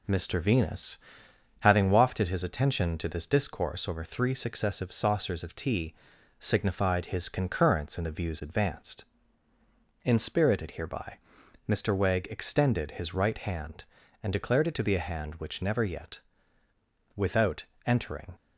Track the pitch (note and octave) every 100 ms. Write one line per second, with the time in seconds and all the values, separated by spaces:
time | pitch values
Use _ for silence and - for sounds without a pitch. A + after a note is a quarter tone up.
0 | - G2 - F2+ F2+ B2+ G#2+ - - -
1 | - - - _ _ _ G#2 G#2 F#2+ G2+
2 | B2 - F#2 F2+ F2+ - C#3 - F2 E2
3 | E2 E2+ - C#3+ - - E2 - - E2
4 | D#2+ - B2 C3 A#2 - G#2 - F#2 -
5 | G#2+ G#2 - E2+ E2 - C#3 G#2 D#2+ _
6 | - _ _ _ - G#2+ G2 - F#2+ F2+
7 | - F#2 - - F#2 - E3+ E2 D2 -
8 | E2 D#2 E2+ D#2 D#2+ A2 G2 D2 - -
9 | - _ _ _ _ _ _ _ _ _
10 | - A#2 - - C#3+ G2 D#2+ - D#2+ -
11 | - - _ - - _ - G#2 - F#2+
12 | F#2+ F#2 F2+ G#2+ - - C#3+ F2+ D2+ -
13 | E2+ F#2 G2+ - - E2+ D2 - - _
14 | _ _ G#2 G2 - B2+ D#3+ D3+ G#2+ F#2
15 | E2 E2 D#2 D#2 D#2 - F#2 A2+ G#2+ D2+
16 | D#2+ - _ _ _ _ _ _ _ _
17 | _ - G2 A2 G#2 D2+ - _ - A#2+
18 | - D2 - - _